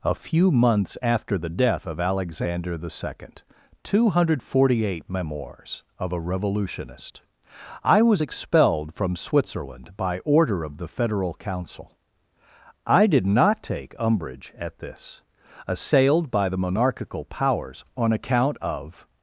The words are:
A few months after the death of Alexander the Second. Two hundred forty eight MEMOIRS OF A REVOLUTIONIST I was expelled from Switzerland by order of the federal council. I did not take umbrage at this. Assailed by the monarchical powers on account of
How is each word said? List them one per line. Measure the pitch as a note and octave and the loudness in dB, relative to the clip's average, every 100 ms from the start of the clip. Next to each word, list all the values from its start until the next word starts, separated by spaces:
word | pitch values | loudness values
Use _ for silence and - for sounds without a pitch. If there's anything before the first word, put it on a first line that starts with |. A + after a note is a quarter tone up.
A | F2 | 0
few | F2+ - D#3+ F#3 | -2 0 2 4
months | C3 A#2+ G#2 F#2+ - | 6 4 4 0 -2
after | A#2+ A#2 - G2 | -2 -2 -2 -4
the | D#2+ | -2
death | E2+ B2 E2+ | 0 0 0
of | F2+ D#2+ | -4 -2
Alexander | F2 G2 F2+ D#2+ F2 F2 F2 | -2 -2 -4 -4 -4 -2 -4
the | E2+ E2 | -6 -6
Second. | - D#2 C#2 - - _ _ _ _ | -8 -8 -10 -18 -20 _ _ _ _
Two | - G#3 A#3 | 0 2 4
hundred | D#3+ E3 D3 | 2 2 0
forty | - C3 C3+ | 0 2 4
eight | A#2+ G#2+ E2+ - | 4 0 -4 -4
MEMOIRS | F#2 E2 D2+ B1+ - - - _ _ | -4 -4 -6 -8 -14 -14 -14 _ _
OF | F#2 | -4
A | F2 | -4
REVOLUTIONIST | E2+ F#2 G2+ G#2 G2 - C#2 - - - _ _ _ - - - | -2 -2 -2 -2 -4 -6 -12 -14 -18 -20 _ _ _ -20 -18 -6
I | - F#3 | 2 4
was | A#3 F#3 | 4 2
expelled | D3+ - - E3 B2 D#2 D#2 | 0 -6 0 4 4 2 -4
from | - F#2+ F2+ | -2 -2 -2
Switzerland | - D3 - - C#2 C2 C#2 F#2 | 2 0 0 -8 -8 -12 -16 -6
by | F#2 F2+ | -4 -2
order | - D3+ D3 F#2 | 2 4 4 0
of | D#2 D2 | -2 -6
the | F2 | -10
federal | - A#2 G#2 F#2 | -2 -2 0 -2
council. | - G#2 F#2 F2 - - _ _ _ _ _ _ _ - _ - | -4 -6 -6 -6 -12 -18 _ _ _ _ _ _ _ -20 _ 2
I | C#3+ G#3+ | 4 6
did | D3 G2 | 4 4
not | G#2+ F3 A3 | 4 4 0
take | - E2+ C2+ - | -4 -8 -8 -4
umbrage | A2+ A2 D2 C2 - - | 0 0 -2 -10 -16 -10
at | E2+ _ | -10 _
this. | D2 - - - _ _ _ - - | -14 -12 -18 -20 _ _ _ -14 -6
Assailed | F2+ - C#3 C3+ D#3+ D3+ | -4 2 4 4 2 0
by | G#2 G2 | 0 0
the | F#2 | 0
monarchical | F#2 G2 B2+ - G#2 E2+ | 0 2 0 -2 -8 -8
powers | D2+ - C3+ G2+ C2 - - - | -8 -2 0 0 -4 -14 -14 -2
on | A2+ | 0
account | A2 - B2 C3+ C3+ | 0 0 0 0 -2
of | F2 D2+ D2+ - _ _ | -4 -4 -8 -16 _ _